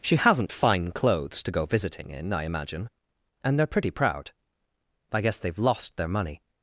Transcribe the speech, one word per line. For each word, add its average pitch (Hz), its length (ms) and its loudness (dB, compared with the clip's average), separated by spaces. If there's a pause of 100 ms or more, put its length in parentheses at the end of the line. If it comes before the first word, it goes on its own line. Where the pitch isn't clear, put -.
She - 140 2
hasn't 147 360 4
fine 90 440 2
clothes 85 500 0
to - 80 -4
go 82 140 0
visiting 78 440 -2
in, 73 220 -6
I 78 140 -2
imagine, 82 440 -6 (540)
and 139 160 2
they're 156 80 4
pretty - 240 -2
proud. 78 400 -2 (800)
I 107 100 0
guess 107 160 0
they've 87 220 -4
lost - 380 0
their 82 100 -2
money. 87 340 -4 (220)